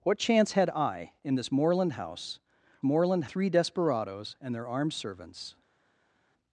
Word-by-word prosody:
What 195 +4 +2
chance 220 -2 +4
had 190 -3 +4
I 155 -2 -3
in 140 -3 0
this 125 -3 -3
moorland 170 +5 +3
house - - -9 0.4
moorland 170 +5 +3
three 195 +1 -1
desperadoes 140 - 0
and 125 -2 -6
their 115 +1 -8
armed 140 +6 -2
servants? 95 - -9
155 Hz, 140 wpm, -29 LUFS, 125-180 Hz, 0.4 s, chance